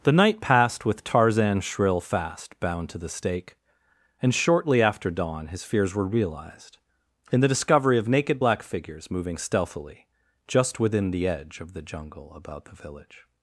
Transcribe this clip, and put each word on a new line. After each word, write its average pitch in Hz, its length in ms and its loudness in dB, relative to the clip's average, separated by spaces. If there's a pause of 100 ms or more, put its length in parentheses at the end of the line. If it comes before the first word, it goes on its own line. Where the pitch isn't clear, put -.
The 139 80 4
night 202 300 4
passed 120 420 4
with 107 200 -2
Tarzan 110 580 4
shrill 95 400 0
fast - 580 -8
bound 85 300 -4
to - 80 -14
the 82 100 -8
stake, - 480 -6 (640)
and 127 140 2
shortly 170 480 2
after 101 300 2
dawn 80 380 -6
his 90 140 -10
fears 98 300 0
were 98 140 -2
realized 82 720 -6 (520)
in 127 100 4
the 139 60 4
discovery 135 520 2
of 110 80 -2
naked 139 340 0
black 117 240 0
figures 80 480 -10
moving 87 260 -4
stealthily 82 720 -6 (400)
just - 320 0
within 104 320 0
the 90 160 -2
edge 78 320 -6
of 85 140 -16
the 95 100 -12
jungle 76 500 -14
about 76 320 -16
the - 100 -20
village. 76 500 -18 (180)